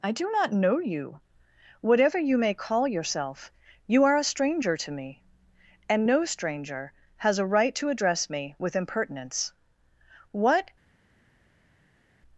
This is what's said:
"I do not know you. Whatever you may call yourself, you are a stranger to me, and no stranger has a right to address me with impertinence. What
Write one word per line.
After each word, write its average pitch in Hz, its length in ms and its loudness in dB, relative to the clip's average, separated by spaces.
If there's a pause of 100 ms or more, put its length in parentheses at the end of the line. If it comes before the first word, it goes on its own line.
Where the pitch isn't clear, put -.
"I 196 80 -2
do 349 200 -4
not 403 200 0
know 202 280 2
you. 160 420 -6 (600)
Whatever 247 360 4
you 285 180 2
may 220 200 2
call 233 320 0
yourself, 156 640 -6 (340)
you 254 180 4
are 285 140 6
a 294 60 2
stranger 277 520 0
to - 160 -8
me, 135 320 -12 (640)
and 220 220 2
no 269 180 4
stranger 143 680 -8 (240)
has 202 240 0
a 196 60 0
right 208 280 2
to 294 140 -4
address 196 420 0
me 143 300 -8
with 180 160 -4
impertinence. 147 760 -6 (760)
What 254 400 2 (1700)